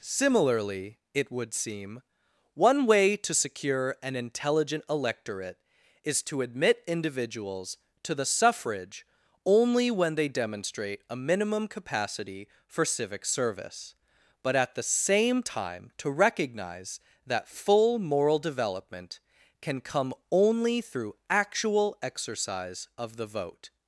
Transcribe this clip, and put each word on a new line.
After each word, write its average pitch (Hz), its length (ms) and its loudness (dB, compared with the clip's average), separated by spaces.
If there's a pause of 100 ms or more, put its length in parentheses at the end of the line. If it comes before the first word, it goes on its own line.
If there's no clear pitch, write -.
Similarly, 113 920 2 (160)
it 139 160 0
would 120 240 -6
seem, 104 500 -8 (520)
one 254 320 6
way 208 300 6
to - 180 -4
secure 131 640 0
an 131 140 -6
intelligent 147 760 0
electorate 110 680 -4 (460)
is 147 180 -2
to 139 180 -4
admit 131 460 0
individuals 117 920 -4 (260)
to 165 120 -4
the 135 100 -2
suffrage 110 800 0 (400)
only 240 460 6
when 175 240 2
they 151 140 2
demonstrate 107 800 -4
a 120 80 -8
minimum 208 500 0
capacity 104 800 -6 (180)
for - 200 -2
civic 101 400 -6
service, - 720 -6 (460)
but 131 140 -2
at 131 200 2
the 120 80 -6
same 233 600 2
time 90 540 -8
to - 120 -6
recognize 120 920 -2 (260)
that 120 220 -2
full 220 500 4
moral 147 400 2
development 101 800 -6 (420)
can 135 200 -4
come 131 340 -2 (160)
only 233 500 4
through 113 360 -8 (120)
actual 208 720 0
exercise 95 840 -8 (100)
of 113 200 -8
the 113 100 -6
vote. 98 440 -8 (160)